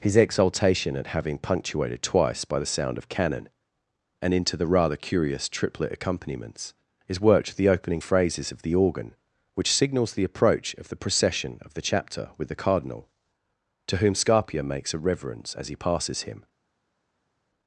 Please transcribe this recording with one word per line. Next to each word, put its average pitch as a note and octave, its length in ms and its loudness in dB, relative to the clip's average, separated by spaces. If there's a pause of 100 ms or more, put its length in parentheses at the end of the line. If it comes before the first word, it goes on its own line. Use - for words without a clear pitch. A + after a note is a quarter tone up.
His G2+ 160 4
exultation F#2 800 2
at - 180 -8
having D#2 220 -4
punctuated C#2 640 -4
twice C#2+ 420 0
by D2 140 -4
the C#2+ 80 -2
sound C2+ 320 -4
of - 140 -12
cannon; C#2 400 -2 (720)
and F2+ 100 2
into F2+ 240 0
the E2 100 -2
rather E2 300 4
curious D2 500 -2
triplet - 460 -4
accompaniments C#2 800 -8 (340)
is F#2 140 -6
worked G#2 380 6
the G2 100 6
opening F2+ 320 2
phrases F2 540 0
of B1+ 100 -16
the E2 140 0
organ, D2+ 400 2 (400)
which F#2 160 0
signals C3+ 400 2
the G2+ 100 -2
approach - 520 2
of - 160 -16
the E2+ 60 -8
procession E2 680 -2
of - 120 -20
the D#2 80 -8
Chapter, - 560 -4
with D2+ 100 -6
the - 60 -8
Cardinal, C2 540 -2 (800)
to G2 80 0
whom G2+ 180 4
Scarpia G#2 480 2
makes C#2 320 -4
a E2 40 -4
reverence C#2 580 -4
as C2 100 -10
he C#2+ 80 -10
passes - 480 -4
him. - 220 -12 (1200)